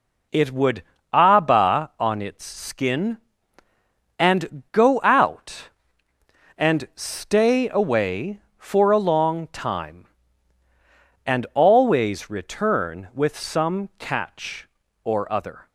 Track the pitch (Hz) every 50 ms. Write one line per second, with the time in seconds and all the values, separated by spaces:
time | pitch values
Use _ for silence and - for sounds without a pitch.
0 | _ _ _ _ _ _ - 156 151 131 131 127 139 131 117 101 _ _ _ _
1 | _ _ - 147 170 190 208 208 165 135 123 110 95 90 107 143 160 - _ -
2 | 117 110 107 104 101 101 - _ - - - - - - - - 135 127 127 143
3 | 190 233 226 214 _ _ _ _ _ _ _ _ _ _ _ _ _ _ _ _
4 | _ _ _ - 165 180 185 190 156 - 151 139 - _ - 214 226 262 277 226
5 | - 208 247 277 - - - - _ - - - - - _ _ _ _ _ _
6 | _ _ _ _ _ _ _ _ _ _ _ - 151 160 160 151 120 - _ -
7 | - - - - - _ - 208 220 233 247 254 254 - - 202 208 151 120 110
8 | 101 95 90 95 135 196 208 - _ _ _ _ - - - 196 202 202 208 214
9 | 196 180 160 156 156 160 165 165 160 - - - - 123 101 87 80 76 80 90
10 | 92 _ _ _ _ _ _ _ _ _ _ _ _ _ _ _ _ _ _ _
11 | _ _ _ _ _ 135 127 123 110 - _ 139 156 190 220 247 262 240 165 127
12 | 113 104 98 87 - - 107 98 90 - - - 208 220 202 123 90 82 80 90
13 | 98 101 123 131 147 151 - - - - - 165 156 165 180 196 202 - _ _
14 | - - 139 120 90 - _ - - - - - - _ _ _ _ _ _ _
15 | _ 113 113 104 101 - 107 104 - 101 78 - - _